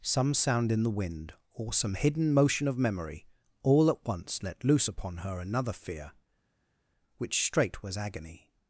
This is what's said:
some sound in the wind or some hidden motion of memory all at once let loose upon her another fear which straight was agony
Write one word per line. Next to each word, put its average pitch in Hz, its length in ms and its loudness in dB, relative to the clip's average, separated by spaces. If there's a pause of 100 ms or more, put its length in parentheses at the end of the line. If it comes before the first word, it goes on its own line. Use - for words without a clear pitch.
some 135 320 0
sound 120 380 2
in 110 100 2
the 113 160 0
wind 82 360 -6 (180)
or 110 200 -8
some 104 220 -2
hidden 151 400 2
motion 143 340 4
of 131 100 -2
memory 90 500 -2 (340)
all 147 300 6
at - 120 -6
once - 380 -6
let 92 220 -8
loose 139 260 4
upon 92 300 -6
her 90 220 -6
another 107 340 -2
fear 76 400 -10 (1040)
which - 260 -2
straight - 400 0
was 95 140 -8
agony 80 560 -10 (160)